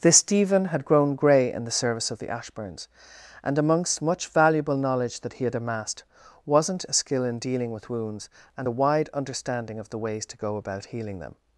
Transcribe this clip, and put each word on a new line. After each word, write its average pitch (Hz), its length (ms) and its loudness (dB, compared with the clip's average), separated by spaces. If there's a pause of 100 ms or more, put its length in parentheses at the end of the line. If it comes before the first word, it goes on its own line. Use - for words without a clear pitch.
This 165 160 8
Stephen 196 480 4
had 160 180 -2
grown 147 300 6
grey 135 400 6
in 120 100 -6
the 117 60 -8
service 113 400 -2
of 113 80 -8
the - 100 -10
Ashburns, 110 600 -10 (560)
and 143 160 0
amongst 160 420 2
much 160 280 -2
valuable 156 460 4
knowledge 131 460 -2
that 120 120 -10
he - 100 -6
had 120 100 0
amassed, 117 520 -6 (380)
wasn't 160 420 0
a - 80 -8
skill 131 300 -2
in 120 140 -4
dealing 123 320 -4
with 110 180 -12
wounds 110 400 -8 (300)
and 131 100 -6
a 123 60 -2
wide 143 380 0
understanding 123 680 -6
of 107 120 -10
the 113 100 -8
ways 110 280 -4
to - 100 -20
go 107 200 -4
about 98 300 -8
healing 107 320 -8
them. 71 160 -12 (220)